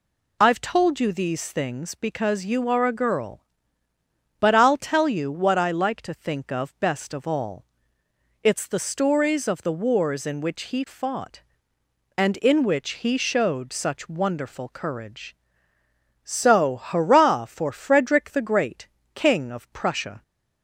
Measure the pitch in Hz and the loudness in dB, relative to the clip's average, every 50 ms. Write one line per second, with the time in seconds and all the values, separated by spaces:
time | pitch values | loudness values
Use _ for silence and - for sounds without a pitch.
0 | _ _ _ _ _ _ _ _ 208 233 240 - - - - 359 359 349 294 - | _ _ _ _ _ _ _ _ 4 4 4 2 -4 0 2 2 2 2 2 0
1 | 254 214 180 180 185 170 165 156 - - - 160 139 127 120 127 160 - - _ | -2 -2 -2 -2 -2 -2 -4 -4 -8 -8 -6 -6 -6 -4 -6 -8 -10 -10 -10 _
2 | - 220 _ - 220 208 208 202 185 190 233 254 247 240 247 247 247 247 233 226 | -8 -8 _ -2 -2 -2 -2 -2 -4 -4 -4 -2 -2 0 0 0 0 0 -2 -2
3 | 254 233 196 143 117 101 - - _ _ _ _ _ _ _ _ _ _ _ _ | -2 -2 -2 -2 -4 -8 -12 -18 _ _ _ _ _ _ _ _ _ _ _ _
4 | _ _ _ _ _ _ _ _ - 214 214 220 233 262 294 285 - - - 320 | _ _ _ _ _ _ _ _ 2 4 6 8 6 6 6 2 -2 0 2 2
5 | 311 311 226 170 143 139 143 165 190 196 190 185 175 175 170 165 185 208 226 - | 2 2 0 -2 -4 -4 -4 0 2 2 4 4 2 0 0 0 0 -2 -2 -6
6 | - - 156 _ _ 175 151 139 131 - 135 127 135 139 _ _ - 180 151 - | -10 -12 -12 _ _ -6 -6 -6 -6 -6 -4 -4 -4 -6 _ _ 0 0 0 -2
7 | - - 160 143 - 165 160 143 120 104 92 - _ _ _ _ _ _ _ _ | -8 -10 -10 -8 -6 -4 -4 -4 -4 -6 -10 -14 _ _ _ _ _ _ _ _
8 | _ _ _ _ _ _ _ _ _ 220 202 - - - - 180 - - - - | _ _ _ _ _ _ _ _ _ 2 2 2 -6 -6 -6 -6 -6 -6 -4 0
9 | 277 277 294 294 294 302 311 294 247 233 185 - _ 175 160 160 208 254 247 202 | 2 2 2 2 2 0 0 -2 -2 -4 -4 -2 _ -4 -4 -2 0 0 2 2
10 | 165 147 139 135 - 151 143 147 151 170 170 - - - - 254 269 - - - | 2 0 -2 -4 -6 -6 -6 -4 -4 -6 -6 -6 -12 -8 -6 -6 -6 -8 -10 -8
11 | - 262 269 175 98 - - - _ _ _ _ _ _ _ _ _ _ _ _ | -6 -6 -6 -6 -10 -12 -18 -20 _ _ _ _ _ _ _ _ _ _ _ _
12 | _ _ _ - 196 196 190 - - 254 294 311 269 208 160 139 _ - - - | _ _ _ 0 0 0 0 2 2 4 4 4 2 2 0 -2 _ -8 -12 -6
13 | - 233 247 262 - - - 247 233 190 139 127 127 127 - - - 160 139 - | -4 -2 -2 -2 -4 -2 0 0 0 0 0 -2 -6 -8 -10 -4 -4 -4 -4 -4
14 | - - 160 160 190 196 180 151 139 - - - 127 120 _ - - 160 131 117 | -12 -12 -4 -2 -2 -2 -2 -4 -8 -10 -10 -12 -12 -12 _ -8 -8 -6 -6 -6
15 | 113 107 101 - - - _ _ _ _ _ _ _ _ _ _ _ _ _ _ | -10 -14 -14 -16 -18 -18 _ _ _ _ _ _ _ _ _ _ _ _ _ _
16 | _ _ _ _ _ - - - - 247 226 190 156 135 127 117 - - - 175 | _ _ _ _ _ -10 -8 2 4 6 6 6 4 0 -2 -6 -8 -4 -2 -2
17 | 160 170 247 311 311 262 170 123 113 - - - 165 143 - - - - 277 285 | 4 6 6 6 8 6 2 0 -4 -10 -8 -6 -6 -6 -6 -8 0 2 4 4
18 | 262 - 294 294 _ - - 220 220 214 214 202 151 120 - - - _ _ _ | 4 4 0 0 _ 0 -6 -6 -2 0 0 0 0 0 -6 -14 -20 _ _ _
19 | _ _ _ - - 311 240 160 131 120 120 120 - _ _ - - 185 147 - | _ _ _ 2 2 4 4 2 -2 -6 -10 -12 -14 _ _ -4 -4 -2 -2 -2
20 | - 104 95 - _ _ _ _ _ _ _ _ | -8 -10 -12 -16 _ _ _ _ _ _ _ _